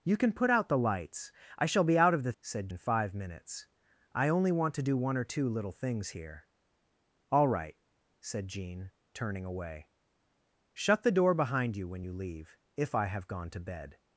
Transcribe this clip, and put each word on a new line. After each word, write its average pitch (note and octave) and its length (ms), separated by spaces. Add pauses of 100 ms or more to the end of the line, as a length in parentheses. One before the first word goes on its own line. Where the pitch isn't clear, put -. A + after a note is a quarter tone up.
You G3 140
can A#3 160
put B3 160
out A#3 180
the C#3 120
lights. G2+ 520 (280)
I D#3+ 80
shall F#3+ 160
be E3 140
out E3+ 180
of C#3 80
the B2 160
said G2 300
in F2+ 80
five G#2+ 380
minutes; F#2 540 (440)
I C3 160
only F3+ 240
want D#3+ 220
to C#3 100
do C3+ 140
one C3 180
or B2 80
two C#3 240
little A2 240
things A2+ 380
here." D#2 400 (840)
"All C#3+ 160
right," E2 300 (420)
said G2+ 300
Jean, F#2 420 (220)
turning G2 320
away. E2+ 420 (840)
"Shut - 300
the A3+ 120
door F3+ 180
behind B2 440
you F#2 100
when F#2 160
you F2+ 100
leave, F2+ 460 (180)
if C#3+ 200
I G#2+ 100
have G2 280
gone F2 180
to - 80
bed." E2+ 400 (180)